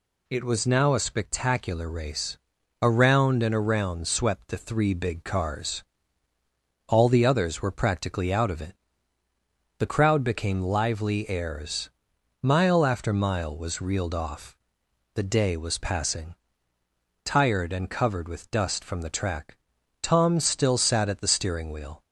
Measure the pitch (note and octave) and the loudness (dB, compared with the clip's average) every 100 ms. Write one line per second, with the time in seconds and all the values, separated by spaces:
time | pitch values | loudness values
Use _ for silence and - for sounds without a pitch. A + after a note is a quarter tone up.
0 | _ _ _ B2+ A#2+ A2+ B2 B2+ C#3+ B2+ | _ _ _ -4 0 0 4 4 4 2
1 | - A2+ - - B2+ B2+ - E2 E2 E2 | 0 -4 -4 -2 0 0 -2 -6 -4 -6
2 | D2+ D2+ - - _ _ _ _ A#2+ A#2 | -6 -6 -8 -10 _ _ _ _ 2 6
3 | B2+ C#3 C3+ B2+ A2+ A2 G#2+ G#2+ G2 E2+ | 6 6 4 2 2 0 2 0 0 -4
4 | E2+ - A#2+ F#2 - - - A2 G#2 F2+ | -4 0 0 -2 -6 -10 -4 0 0 0
5 | F2+ E2 - F#2+ D#2+ D2 - - _ _ | -2 -4 -4 -2 -2 -6 -8 -10 _ _
6 | _ _ _ _ _ _ _ _ - A2 | _ _ _ _ _ _ _ _ 2 4
7 | A#2+ B2 A#2+ C3 E2+ D#2+ G2 - A#2 F2+ | 6 6 4 2 -2 -2 -6 -2 -2 -2
8 | - - F2+ G2 A#2 D#2+ D#2+ - _ _ | -6 -4 -2 0 0 -4 -8 -14 _ _
9 | _ _ _ _ _ _ _ _ G#2+ - | _ _ _ _ _ _ _ _ -2 4
10 | D3+ D#3 A#2+ A2 G#2 F#2+ F#2 G#2 A2+ G#2+ | 4 4 0 -2 -2 0 0 0 0 -2
11 | G#2 G#2 G#2+ F2+ E2+ D2 D#2 - - _ | -2 -2 -2 -4 -4 -8 -8 -8 -10 _
12 | _ _ _ _ B2+ D3+ F#3 F3 C#3 B2 | _ _ _ _ 2 4 4 4 2 0
13 | - G2+ G2 F#2 D#2+ D#2+ E2 - F#2 G2 | 0 2 2 0 -4 -6 -8 -6 -2 -2
14 | E2+ E2+ D#2+ D2+ - _ _ _ _ _ | -2 -4 -4 -8 -16 _ _ _ _ _
15 | _ - G2 A2 G2+ E2+ D#2+ - - F2 | _ -6 0 2 2 0 -4 -6 -4 -2
16 | D#2 E2+ D#2+ - _ _ _ _ _ _ | -2 -6 -10 -18 _ _ _ _ _ _
17 | _ _ - C#3+ C#3 G2 E2+ F2+ F#2 - | _ _ 0 2 4 2 -2 -4 -6 -2
18 | B2 F#2 E2 E2 - A2+ F#2 - - F2+ | 0 0 -6 -10 -4 -2 -2 -4 -6 -8
19 | D#2+ - G2+ D#2 - _ _ _ _ _ | -6 -4 -4 -6 -10 _ _ _ _ _
20 | - E3 E3+ E3+ - - C3+ B2 - A2+ | 2 4 4 2 0 0 2 2 2 2
21 | G#2 G2 G2+ - G2 E2+ D#2+ D2+ D2 D#2+ | 0 -2 -2 0 -2 -4 -6 -8 -12 -14
22 | _ | _